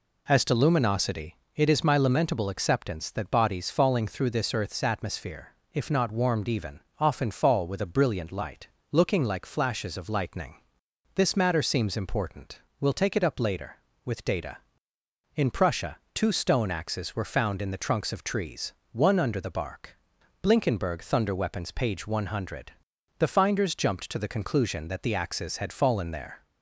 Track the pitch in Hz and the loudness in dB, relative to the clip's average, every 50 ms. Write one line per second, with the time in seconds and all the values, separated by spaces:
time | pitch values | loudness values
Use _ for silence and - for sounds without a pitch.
0 | _ _ _ _ _ - 143 131 - - 131 117 135 160 175 160 123 104 98 98 | _ _ _ _ _ 4 4 4 4 4 4 6 6 6 6 4 4 2 2 0
1 | - - 90 80 76 80 _ _ _ _ _ - 151 147 156 143 - 156 143 143 | -2 -2 -4 -6 -8 -10 _ _ _ _ _ 0 4 4 4 4 4 4 4 4
2 | 135 131 127 147 165 - 165 110 104 98 95 - - - 135 - - - 87 80 | 4 4 4 2 2 0 0 -2 -2 -2 -2 -2 0 0 0 0 0 -8 -8 -6
3 | - - - 113 104 - - 120 113 104 98 90 - - - - 139 131 127 120 | -8 -6 -6 -6 -4 0 2 2 4 2 0 -2 -4 -4 2 2 2 4 4 0
4 | 110 101 - - 135 123 110 117 107 - - 110 104 - - - - 120 110 - | -2 -4 -2 -2 -2 0 0 0 -2 0 -2 -2 -2 -2 -4 -4 -2 -2 -2 -2
5 | - 101 - - - 95 80 76 - - _ _ _ _ _ 151 - - 151 135 | -4 -8 -8 -6 -8 -10 -10 -10 -16 -20 _ _ _ _ _ -6 -2 0 0 0
6 | 120 104 107 113 123 127 117 110 98 120 117 104 85 73 71 - _ _ _ _ | 0 0 0 0 2 2 2 0 0 0 -2 -2 -4 -6 -12 -14 _ _ _ _
7 | 151 151 - - 139 110 - - - 143 123 101 87 85 98 90 104 87 85 135 | 0 0 2 0 -2 -4 -2 2 4 4 4 4 0 -2 -4 -4 -4 -2 2 2
8 | 139 131 107 92 80 82 95 98 85 73 - _ - _ _ _ _ _ - 151 | 2 4 2 -2 -4 -6 -6 -6 -6 -6 -10 _ -20 _ _ _ _ _ 2 2
9 | 175 - - 180 135 107 95 92 - - - 151 139 127 110 - - 92 82 95 | 4 4 2 0 2 0 -2 -4 -6 -6 -2 -2 -2 0 -2 -4 -8 -8 -8 -8
10 | 85 95 107 101 92 82 - 90 78 71 - - _ _ _ _ _ _ _ _ | -6 -2 -2 -2 -2 -2 -6 -10 -10 -10 -14 -20 _ _ _ _ _ _ _ _
11 | _ _ _ - 190 - - 196 185 180 165 160 127 - - 131 110 101 - 113 | _ _ _ 2 2 2 4 2 2 4 2 2 0 2 2 2 2 2 0 -4
12 | 95 - - 110 90 - - 73 65 _ - - _ _ _ _ 139 143 - - | -4 -2 -2 -2 -2 -4 -8 -16 -16 _ -18 -20 _ _ _ _ 0 0 2 2
13 | 190 202 - 202 175 156 - - 123 104 95 82 69 - - _ _ _ _ _ | 0 2 2 2 2 2 2 0 0 0 0 -2 -6 -12 -16 _ _ _ _ _
14 | _ 127 117 - - - 101 87 78 73 - - _ _ _ _ _ _ _ _ | _ -6 -6 -4 -2 -2 -2 -2 -2 -8 -12 -14 _ _ _ _ _ _ _ _
15 | _ _ _ _ _ _ _ - 143 123 - - 185 175 131 - - 78 - - | _ _ _ _ _ _ _ 0 0 0 2 2 2 2 2 -2 -6 -8 -10 -12
16 | _ _ _ - 214 220 190 - - - 156 123 110 95 87 80 82 - - - | _ _ _ 0 0 0 0 0 2 2 2 2 2 0 -2 -4 -4 -6 -6 -6
17 | 87 - - 117 104 - - 135 117 107 98 92 104 98 95 - - - 123 107 | -6 -6 -4 -4 -4 -2 0 0 0 0 0 -2 -2 -4 -4 -4 -2 -2 -2 -2
18 | - - 117 92 _ - - 113 87 73 - - - - _ _ _ _ - 110 | -2 -4 -8 -6 _ -4 -4 -4 -4 -6 -8 -10 -10 -10 _ _ _ _ -2 2
19 | 139 185 202 190 147 120 101 98 - 95 - 90 78 65 - - - - - _ | 2 4 4 4 2 0 -2 -2 -6 -4 -4 -4 -6 -6 -10 -16 -20 -20 -20 _
20 | _ _ _ _ _ _ _ _ - 196 226 233 - 175 123 90 95 90 85 85 | _ _ _ _ _ _ _ _ 2 4 4 4 4 0 0 0 -2 -4 -4 -4
21 | - - - 123 110 98 95 90 95 - - 92 87 - - - 131 117 98 85 | -2 0 0 2 2 0 0 -2 -2 -2 -2 -6 -8 -6 -4 -2 -2 -2 -2 -4
22 | - 104 107 110 104 90 110 104 95 - 78 65 - - - _ _ _ _ _ | -4 -4 -2 -2 -2 -2 -4 -6 -6 -6 -10 -12 -12 -16 -20 _ _ _ _ _
23 | _ _ _ _ 160 - - 190 190 202 208 185 202 175 - - - 120 95 87 | _ _ _ _ -2 2 4 4 4 4 2 0 0 -2 -2 0 0 0 0 -2
24 | - - - 113 101 - - 110 98 - - 147 120 - - 80 78 85 95 92 | -8 -8 -6 -6 -6 -4 -4 -6 -6 0 2 2 2 2 -2 -6 -6 -6 -6 -4
25 | - 120 107 92 87 - - - 92 80 - - 101 92 - - 143 131 117 101 | -2 -2 -2 -2 -4 -4 -6 -8 -6 -6 -6 -6 -6 -8 -2 0 0 2 2 0
26 | 87 85 80 73 64 - - - _ _ _ _ | -2 -4 -6 -8 -10 -12 -16 -20 _ _ _ _